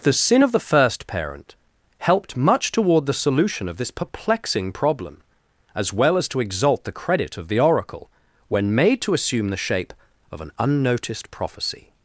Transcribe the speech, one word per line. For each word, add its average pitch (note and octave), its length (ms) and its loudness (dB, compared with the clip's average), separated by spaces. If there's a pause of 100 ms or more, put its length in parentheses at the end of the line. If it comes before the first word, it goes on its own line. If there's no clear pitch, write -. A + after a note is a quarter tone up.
The C#3 100 4
sin B3 280 4
of C4+ 120 4
the A#3 140 0
first C3+ 400 2
parent D2 500 -8 (420)
helped - 360 0
much C#3 380 2
toward E3+ 320 4
the C3+ 160 -2
solution C#3 480 0
of E2+ 80 -6
this A#2+ 140 -6
perplexing - 800 -4
problem, C3 460 -4 (560)
as G2 180 -2
well C#3 260 4
as F3+ 120 -2
to C3 120 -4
exalt A2+ 440 0
the - 140 -10
credit D3 400 -2
of E2+ 100 -12
the G#2+ 120 2
oracle, C3+ 500 0 (380)
when G2+ 260 2
made G3+ 260 4
to G3 140 0
assume A2+ 340 -2
the F#2+ 160 -4
shape F#2+ 300 -4 (360)
of D#2+ 120 -10
an D2+ 160 -10
unnoticed B2+ 720 -2
prophecy. - 600 -8 (120)